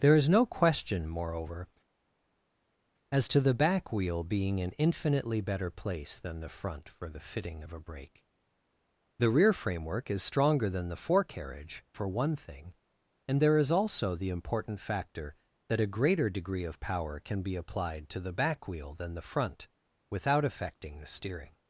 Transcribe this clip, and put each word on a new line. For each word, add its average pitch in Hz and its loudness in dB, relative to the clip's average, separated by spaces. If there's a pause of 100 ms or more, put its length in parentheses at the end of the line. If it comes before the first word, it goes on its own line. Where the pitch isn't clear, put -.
There 147 8
is 143 6
no 214 6
question, 110 2
moreover, 82 -6 (1400)
as 139 4
to 143 4
the 131 4
back 160 2
wheel 87 0
being 98 0
an 90 -2
infinitely 143 0
better 92 -2
place 85 -6
than 82 -8
the 78 -8
front 80 -8
for - -12
the 78 -12
fitting 85 -8
of 80 -12
a 80 -10
brake. 73 -14 (920)
The 120 6
rear 170 6
framework 87 -2
is 101 0
stronger 139 4
than 90 0
the 85 -6
forecarriage, 78 -2 (120)
for 101 -4
one 135 0
thing, 73 -14 (520)
and 139 2
there 151 6
is 147 4
also 170 0
the 92 -2
important 98 -4
factor 90 -6 (320)
that 113 2
a 101 0
greater 147 2
degree 92 -4
of 80 -6
power 80 -4
can 98 -4
be 92 -2
applied 82 -6
to 98 -6
the 90 -6
back 143 -2
wheel 76 -8
than 85 -8
the 85 -10
front - -4 (440)
without 139 2
affecting 78 -6
the 73 -12
steering. 87 -8 (180)